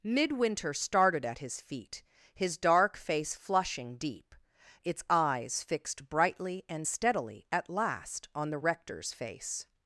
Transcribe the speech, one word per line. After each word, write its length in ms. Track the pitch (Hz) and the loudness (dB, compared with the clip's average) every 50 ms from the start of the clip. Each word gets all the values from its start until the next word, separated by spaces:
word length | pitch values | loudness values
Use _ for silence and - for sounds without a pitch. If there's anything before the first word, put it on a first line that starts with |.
| - | -2
Midwinter 680 | 214 240 269 311 311 302 240 240 226 214 - - 156 143 | 0 2 2 2 2 2 2 2 2 2 -2 -4 -4 -4
started 520 | - - - - 196 190 185 170 151 127 | -4 -4 2 4 6 6 6 4 2 -4
at 140 | 117 117 - | -4 -8 -8
his 220 | 143 123 - - | -10 -10 -10 -12
feet, 420 | - - 139 127 - _ - - _ _ _ _ _ _ _ | -10 -10 -10 -10 -10 _ -16 -16 _ _ _ _ _ _ _
his 240 | - 190 180 160 | -2 -2 -2 -2
dark 400 | - - 170 165 175 190 202 - | 2 4 6 8 8 6 4 2
face 380 | - - - 160 151 156 - - | -8 -4 -2 -2 -2 -2 -4 -8
flushing 640 | - - - 196 175 147 - - 143 123 120 123 | -10 -4 2 2 2 2 2 -6 -8 -8 -10 -8
deep; 380 | 123 156 151 110 80 _ _ - - _ _ _ _ _ - - _ _ | -6 -6 -6 -6 -8 _ _ -20 -20 _ _ _ _ _ -20 -20 _ _
its 200 | 175 170 - - - | -4 -4 -4 0 2
eyes 540 | 170 170 160 147 131 123 117 123 - - - | 4 4 4 4 2 -2 -4 -4 -6 -6 -4
fixed 460 | - 170 143 _ - - - 143 _ | -4 -4 -4 _ -8 -10 -10 -12 _
brightly 540 | 151 156 170 185 - - 185 185 180 190 - | 2 4 4 4 2 -4 -8 -6 -6 -8 -8
and 200 | - 170 156 160 | -8 -8 -6 -4
steadily, 600 | - - - - 233 233 180 123 110 107 101 _ _ | -4 -4 2 2 2 2 2 -2 -4 -10 -14 _ _
at 180 | - - - - | -2 -2 -2 -2
last, 600 | 175 202 226 196 131 98 - - - - - _ _ | -2 -2 -2 -2 -2 -6 -8 -12 -12 -12 -14 _ _
on 160 | 147 151 151 | -4 -4 -2
the 80 | 151 | -4
rector's 560 | 143 143 165 165 _ _ - - 80 - - - | 0 0 0 0 _ _ -12 -10 -8 -8 -10 -8
face. 540 | - 127 110 90 - - - - - - _ _ _ _ | -8 -10 -10 -8 -10 -10 -10 -10 -10 -10 _ _ _ _